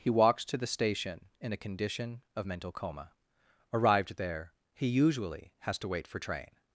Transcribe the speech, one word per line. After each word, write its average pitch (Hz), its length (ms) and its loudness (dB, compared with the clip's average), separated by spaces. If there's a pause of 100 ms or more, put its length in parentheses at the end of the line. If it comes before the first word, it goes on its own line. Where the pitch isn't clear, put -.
He 131 60 2
walks 113 360 6
to - 120 -4
the 120 80 -2
station 98 600 -2 (160)
in 117 100 -6
a 101 60 -4
condition 110 640 -6 (120)
of 101 140 -6
mental 90 260 -6
coma. 76 420 -10 (600)
Arrived 104 460 4
there, 85 340 -6 (220)
he 135 140 -4
usually 123 720 0
has 98 180 -4
to 104 100 -6
wait 87 180 -4
for - 120 -10
train. 76 320 -8 (240)